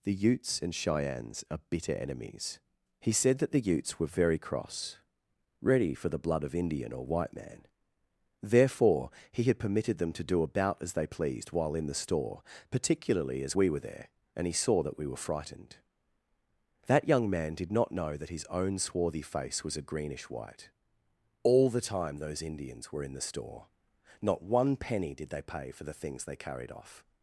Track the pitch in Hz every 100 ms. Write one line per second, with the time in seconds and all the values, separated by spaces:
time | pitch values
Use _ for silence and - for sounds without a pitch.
0 | - 98 107 123 - - 87 82 - 76
1 | 71 64 57 58 - 80 _ 85 80 65
2 | 69 65 53 - - - _ _ _ _
3 | - 110 131 131 - 143 101 82 - -
4 | 78 92 85 80 - 69 - - - -
5 | _ _ _ _ _ _ - 131 90 67
6 | 85 73 80 80 73 82 87 73 57 64
7 | 64 82 85 53 - - - _ _ _
8 | _ _ _ _ 104 120 131 - 113 76
9 | 65 - - - 120 - 104 104 113 95
10 | 82 82 82 87 78 101 98 - 82 -
11 | 78 - 76 60 - 85 78 80 76 69
12 | - 82 57 50 - - - 127 - 160
13 | - 98 67 65 67 95 95 71 - -
14 | - _ _ - 87 85 - 98 76 -
15 | 73 64 - 76 73 - - - _ _
16 | _ _ _ _ _ _ _ _ - 139
17 | 135 135 110 90 78 80 90 110 117 92
18 | 80 73 80 82 - 90 95 95 - 87
19 | 85 80 71 78 67 - 80 78 69 78
20 | 76 65 - 62 52 - - _ _ _
21 | _ _ _ _ 120 127 131 117 - 98
22 | 80 71 76 76 80 76 67 58 - 73
23 | 69 67 - - 57 58 - _ _ _
24 | _ - 107 85 87 120 139 135 - 110
25 | 80 69 76 73 - 80 65 - 73 73
26 | 78 65 73 69 - 64 62 - - -
27 | _ _